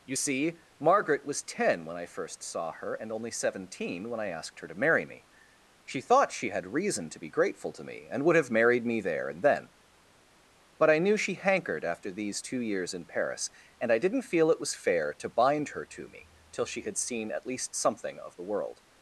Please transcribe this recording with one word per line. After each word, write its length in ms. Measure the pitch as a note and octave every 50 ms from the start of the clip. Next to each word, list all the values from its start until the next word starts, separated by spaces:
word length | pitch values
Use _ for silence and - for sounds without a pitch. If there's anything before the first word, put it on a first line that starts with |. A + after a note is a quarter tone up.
| _
"You 120 | - C3+
see, 480 | - - D3 C3+ C3 D3 E3 E3 - - _ _ _
Margaret 460 | C#3+ D#3+ F#3 G#3 - - D3 C3+ -
was 180 | C#3 C3+ - -
ten 420 | - - - A#3+ G3+ A2+ F2 D#2+
when 120 | D#2 E2+
I 80 | F2 F2
first 360 | E2+ - - E2+ D#2 - -
saw 300 | - - - G2+ E2 D#2+
her, 240 | D#2 - - G2+
and 180 | B2+ - A2+ A2
only 200 | A2 A2 A2+ A#2
seventeen 800 | - - - A#2 - G2 F#2 F2+ - - A3 F#3+ G#2 E2+ G2+ A#2+
when 100 | A#2+ A2+
I 60 | G#2+
asked 320 | G2 E2+ D#2+ - - _ -
her 80 | -
to 80 | D#2+ D#2+
marry 320 | F#2 B2+ D#3+ D#3+ A#2+ D#2+
me. 200 | C#2 - - _ _ _ - - _ _ _ _ _ _ _ _
She 160 | - - C3+
thought 280 | - - A#3 C#4 B3+ -
she 200 | - - - F2+
had 160 | G2 F#2+ E2+
reason 420 | F#2 G#2+ D#3 G3+ G#3 D3+ G#2 E2+ D#2
to 100 | - -
be 120 | E2 D#2
grateful 420 | - D3 F3 G#3 - - - E2
to 120 | - - D2
me 220 | C2 A#1+ A1+ D2 -
and 120 | F#2 A#2
would 120 | C#3+ E3+ D#3
have 160 | E3 D3 B2
married 340 | A2+ A2 A2+ A#2+ B2 B2 A2+
me 160 | A#2+ A#2 A2+
there 260 | F#2+ F#2 D#2 C2+ B1+
and 160 | C#2 D2 E2
then. 300 | G2+ C#3+ A2 C#2+ B1 - _ _ _ _ _ _ _ _ _ _ _ _ _ _ _ _ _ _ _ _ _ _
But 120 | D#3 D#3
I 100 | D#3 D#3
knew 180 | F3 G3+ G#3+ G3+
she 160 | - - F3+
hankered 500 | D3+ - G3 F#3+ F3+ - - F2 D2+ D#2
after 260 | E2+ E2+ - - G#2+
these 300 | F2+ G#2 G#2 G2+ F#2+ -
two 220 | - - C3 B2+
years 320 | A#2+ A2 G2+ F#2+ F2+ E2 F#2+
in 120 | F2 D#2
Paris, 440 | - - A#2+ F2+ C#2 A#1 - - - - - - - _ _
and 140 | B2+ A#2
I 60 | A#2 A#2
didn't 240 | D3 F#3+ A3+ C4+
feel 280 | A3 - - E3 D#3+ D#3+
it 100 | D#3+ -
was 140 | A2+ - -
fair 380 | - - G#2+ F2+ E2+ D2+ D2
to 160 | D2 - - G2
bind 420 | - - A#2+ C3+ D3 D3+ D3 -
her 140 | - E2+ D2+
to 240 | - - - C#2 A#1+
me 220 | - - - - - - _ _
till 140 | - - A#2+
she 160 | - - A#2+
had 160 | - A2+ G2
seen 340 | - - - B2 A2+ G#2+ G#2+
at 160 | C#2+ - -
least 300 | B2 C3 B2+ - - -
something 420 | - - C#3+ A2+ - - C#2+ C#2 D2+
of 180 | - - -
the 120 | - F2 F#2+
world. 360 | G#3 C3+ C#2+ A1+ A#1+ - _ _ _ _